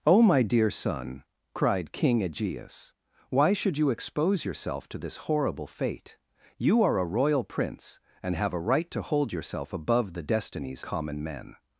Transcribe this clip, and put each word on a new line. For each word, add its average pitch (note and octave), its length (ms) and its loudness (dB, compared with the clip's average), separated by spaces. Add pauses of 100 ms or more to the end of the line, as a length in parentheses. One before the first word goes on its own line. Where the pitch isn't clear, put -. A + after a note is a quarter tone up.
"O G3+ 200 8
my E3 180 6
dear A2 300 4
son," C2+ 520 -4 (300)
cried G2 380 0
King A#2+ 320 2
Aegeus, D#2 720 -6 (340)
"why D3 240 4
should F3+ 240 0
you D3 140 2
expose D#3+ 520 0
yourself D#2 460 -4
to - 80 -8
this D#2 200 -6
horrible G2+ 500 -2
fate? - 500 -6 (400)
You F#3 240 4
are C#3+ 160 4
a F#2 80 2
royal B2 380 0
prince, - 560 -6 (240)
and F#2 120 0
have F#2 180 -2
a F2 60 -2
right B2 320 0
to G#2 120 -4
hold D3 280 -2
yourself D#2 420 -6
above G2 400 0
the E2+ 100 -8
destinies D2+ 600 -4
common D2+ 400 -6
men." A#1+ 320 -8 (260)